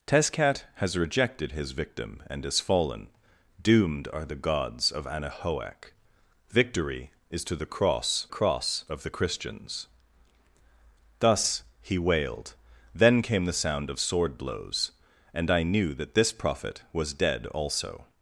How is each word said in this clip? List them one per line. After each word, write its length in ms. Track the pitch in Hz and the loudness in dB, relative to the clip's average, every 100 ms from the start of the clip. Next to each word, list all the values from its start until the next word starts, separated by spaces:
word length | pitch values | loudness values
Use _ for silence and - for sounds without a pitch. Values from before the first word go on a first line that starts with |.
| - | 4
"Tezcat 580 | 147 151 - 147 135 - | 2 2 2 0 0 -10
has 220 | - 95 90 | -6 -2 0
rejected 540 | 82 127 127 - 73 | 0 2 0 -2 -8
his 200 | 73 69 | -6 -6
victim 520 | 65 76 - 53 - - | -6 -8 -8 -10 -12 -10
and 180 | 71 | -8
is 140 | 69 - | -2 -4
fallen; 500 | - 92 76 55 50 _ _ _ _ - | 2 2 2 -4 -14 _ _ _ _ -2
doomed 460 | 107 113 90 71 67 | 6 6 6 -2 -6
are 140 | 78 | -8
the 100 | 76 | -8
gods 560 | 71 80 76 62 60 - | -4 0 0 -2 -2 -2
of 140 | 76 | -2
Anahuac! 880 | 67 76 71 - 87 73 50 - - _ _ _ _ _ _ | -6 -8 -8 -6 -4 -4 -6 -14 -20 _ _ _ _ _ _
Victory 640 | 113 120 95 73 64 65 _ _ | 2 2 0 -2 -6 -12 _ _
is 140 | 87 | -8
to 100 | - | -4
the 100 | 80 | -6
Cross 600 | 80 - 95 62 - - - | -6 0 2 2 -2 -4 -6
Cross 580 | - 101 64 - - - | 0 0 0 -4 -6 -8
of 160 | 76 | -8
the 60 | - | -8
Christians!" 760 | - 87 - 62 53 - - - _ _ _ _ _ _ _ _ _ - _ _ _ | -2 -2 -2 -8 -12 -12 -14 -14 _ _ _ _ _ _ _ _ _ -20 _ _ _
Thus 420 | 113 104 - - - _ | 4 4 2 -4 -10 _
he 180 | - 92 | -4 0
wailed, 560 | 85 82 67 55 - - - - - | 4 2 2 -6 -12 -20 -20 -20 -18
then 280 | 85 113 120 | 6 6 8
came 240 | 113 104 87 | 2 0 0
the 60 | |
sound 360 | 82 82 73 71 | 0 -2 -2 -4
of 120 | 69 | -4
sword 360 | - 90 82 62 | -2 0 0 -2
blows 560 | 65 52 50 - - _ _ _ _ | -8 -8 -8 -4 -4 _ _ _ _
and 180 | 82 85 | -4 2
I 120 | 87 | 2
knew 320 | 82 107 87 | 4 2 2
that 220 | 67 73 107 | -2 0 2
this 160 | 113 | 2
prophet 500 | - 78 65 50 - - | 0 -4 -2 -8 -10 -8
was 220 | 82 76 | -4 -4
dead 320 | 71 85 62 65 | 0 0 0 -6
also. 600 | 76 73 - - 50 - _ | -6 -4 -4 -6 -12 -20 _